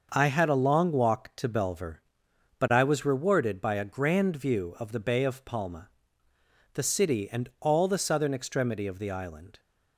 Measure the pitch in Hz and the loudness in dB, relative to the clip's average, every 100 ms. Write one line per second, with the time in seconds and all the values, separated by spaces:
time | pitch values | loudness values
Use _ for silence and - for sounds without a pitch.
0 | _ 139 143 139 160 135 135 151 180 143 | _ 0 2 2 2 4 4 4 2 2
1 | 117 110 - - 123 107 95 87 82 80 | 2 2 -4 -8 -4 -2 -2 -4 -10 -12
2 | _ _ _ _ _ _ 127 120 135 143 | _ _ _ _ _ _ 4 4 4 2
3 | 143 131 180 190 113 92 113 104 101 127 | 2 0 2 2 2 -2 -2 -2 -4 -2
4 | 143 185 196 147 139 113 87 - 107 117 | 0 2 0 -2 0 0 -2 -8 -8 -6
5 | 101 123 135 131 - 117 95 85 - _ | -2 0 0 -4 -8 -6 -6 -10 -16 _
6 | _ _ _ _ _ _ _ - 135 - | _ _ _ _ _ _ _ -6 -4 0
7 | 190 113 101 117 120 _ 151 156 185 190 | 2 0 -2 -6 -6 _ 0 2 2 0
8 | - 156 147 131 - 143 123 104 101 92 | 0 0 0 -4 -4 -2 -2 -2 -6 -6
9 | 104 95 92 78 92 - _ _ _ | -6 -6 -8 -12 -20 -20 _ _ _